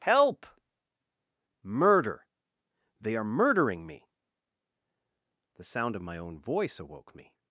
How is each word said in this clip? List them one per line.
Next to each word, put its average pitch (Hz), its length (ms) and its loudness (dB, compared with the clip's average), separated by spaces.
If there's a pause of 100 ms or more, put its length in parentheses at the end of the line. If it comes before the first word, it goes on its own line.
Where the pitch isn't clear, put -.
help! 262 440 4 (1160)
murder! 135 640 2 (720)
they 110 160 -2
are 110 80 -2
murdering 127 640 2
me!" 80 220 -18 (1500)
The - 80 -18
sound 117 320 -4
of 95 60 -8
my 85 160 -10
own 85 220 -12
voice 160 400 -6
awoke 71 360 -18
me. - 220 -20 (120)